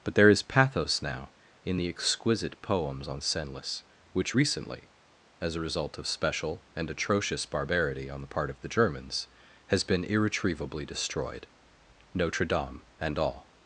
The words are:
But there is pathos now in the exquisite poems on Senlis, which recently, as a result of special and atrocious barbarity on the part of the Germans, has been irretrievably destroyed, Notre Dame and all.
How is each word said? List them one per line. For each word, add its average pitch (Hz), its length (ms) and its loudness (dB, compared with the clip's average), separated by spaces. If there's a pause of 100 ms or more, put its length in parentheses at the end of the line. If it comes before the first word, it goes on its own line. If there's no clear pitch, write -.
But - 120 -4
there 104 140 12
is 101 140 8
pathos 131 580 2
now 67 300 -6 (320)
in 92 140 -2
the 87 120 0
exquisite - 760 -2
poems 71 460 -2
on 71 120 -6
Senlis, 69 640 -6 (280)
which - 240 0
recently, - 560 0 (520)
as 82 140 -2
a 85 60 -2
result 78 360 -4
of - 100 -8
special 80 560 -2 (120)
and 82 140 -4
atrocious 90 560 -2
barbarity 71 640 -2
on 69 120 -8
the 69 60 -10
part 76 220 -2
of 67 120 -10
the - 80 -8
Germans, 69 580 0 (400)
has 95 160 2
been 90 200 2
irretrievably 82 840 0
destroyed, - 600 -6 (680)
Notre 87 320 0
Dame 71 380 -2 (160)
and 78 200 -2
all. 67 320 -2 (140)